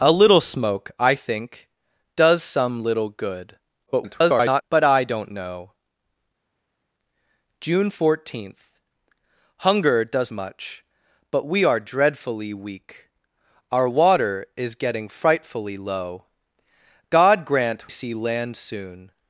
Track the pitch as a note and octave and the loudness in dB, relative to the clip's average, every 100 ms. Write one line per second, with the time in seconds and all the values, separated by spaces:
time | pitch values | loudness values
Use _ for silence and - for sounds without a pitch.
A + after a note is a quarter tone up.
0 | C#3 E3+ G#3 F#3 - C3 A2 G2 - - | 4 6 6 6 4 0 -4 -4 -10 0
1 | B2 C#3 - A2 A#2 - _ _ _ _ | 0 0 -4 -8 -8 -20 _ _ _ _
2 | _ - D#3+ E3+ - C#3+ B2 A#2+ A2+ A2 | _ 2 4 4 0 0 -2 -2 -2 -2
3 | G#2+ G#2 G#2 F#2 F2+ _ _ _ _ B2+ | -4 -6 -8 -8 -14 _ _ _ _ -4
4 | G2+ - E3+ B2+ A#2+ C#3 _ D#3+ D3 C3+ | -4 0 2 4 2 0 _ 2 4 2
5 | B2 A2 G#2 G2+ F2+ F2+ F#2 _ _ _ | 0 -6 -6 -10 -10 -12 -16 _ _ _
6 | _ _ _ _ _ _ _ _ _ _ | _ _ _ _ _ _ _ _ _ _
7 | _ _ _ _ _ _ D#3+ F3 G3+ - | _ _ _ _ _ _ -2 0 0 0
8 | D#3+ D#3 - A#2+ G2 - _ _ _ _ | 0 0 -4 -10 -12 -18 _ _ _ _
9 | _ _ _ _ _ _ F#3+ G#3 D3+ A#2+ | _ _ _ _ _ _ 0 2 2 2
10 | A2+ C3 B2 G#2 F#2+ - - - _ _ | 0 -2 -4 -6 -12 -12 -16 -16 _ _
11 | _ _ _ C#3+ C#3+ G3 F3 A2+ G2+ C3 | _ _ _ -4 -2 2 2 2 -2 0
12 | D3 C#3 - A2 G#2+ G2+ G2+ F#2+ - - | 0 0 -8 -8 -8 -10 -10 -12 -16 -20
13 | _ _ _ _ _ _ _ B2+ B2+ B2 | _ _ _ _ _ _ _ 0 2 4
14 | F3 F3+ A2 G2 - - B2 A2+ B2 A2+ | 4 4 0 -4 -10 -10 -8 -4 -6 -6
15 | G#2+ - D#3+ D#3+ - A#2 G#2 G2 G2 F#2+ | -10 -2 0 0 -2 -10 -8 -8 -6 -6
16 | F2+ F2+ _ _ _ _ _ _ _ _ | -6 -12 _ _ _ _ _ _ _ _
17 | _ E3 F#3 G#3 C#3 C#3 A#2 A2 - - | _ 4 6 4 2 0 0 -4 -6 -6
18 | B2 A2+ A#2 A#2 A#2+ A2+ - G#2+ F#2+ F2+ | -4 -4 -4 -4 -4 -6 -8 -8 -12 -16
19 | F#2 _ | -20 _